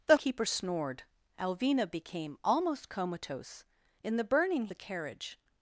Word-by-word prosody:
The 310 Hz, -, +12 dB
keeper 270 Hz, -6 st, +3 dB
snored. 165 Hz, -, -1 dB, 0.4 s
Alvina 215 Hz, +5 st, +2 dB
became 165 Hz, -3 st, -7 dB
almost 325 Hz, -4 st, +2 dB
comatose, 180 Hz, -4 st, -6 dB, 0.4 s
in 220 Hz, -, -1 dB
the 230 Hz, -2 st, 0 dB
burning 305 Hz, -, +4 dB
the 185 Hz, -, -10 dB
carriage. 170 Hz, -7 st, -7 dB
200 Hz, 130 wpm, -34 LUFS, 175-270 Hz, 0.4 s, The